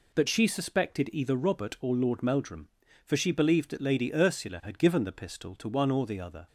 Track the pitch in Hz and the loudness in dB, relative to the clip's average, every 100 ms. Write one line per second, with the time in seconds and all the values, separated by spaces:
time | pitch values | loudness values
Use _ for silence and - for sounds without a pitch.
0 | _ - 147 - 220 - - 196 180 - | _ 0 2 4 2 2 -2 -2 0 -2
1 | 135 160 131 127 175 185 104 - 127 123 | -2 -2 0 0 0 -2 -6 -4 -2 0
2 | 123 117 123 139 135 80 78 _ _ - | 0 0 0 0 -2 -12 -16 _ _ -20
3 | - 143 185 156 156 165 - - 139 131 | -2 0 0 2 4 2 0 -4 0 0
4 | 120 156 185 - 101 87 - 101 175 170 | 0 2 2 2 -8 -10 -10 2 4 4
5 | 95 - 92 - 98 92 110 131 139 135 | 0 -6 -14 -12 -12 -10 -4 0 2 0
6 | 117 98 87 82 87 | -2 -6 -8 -12 -18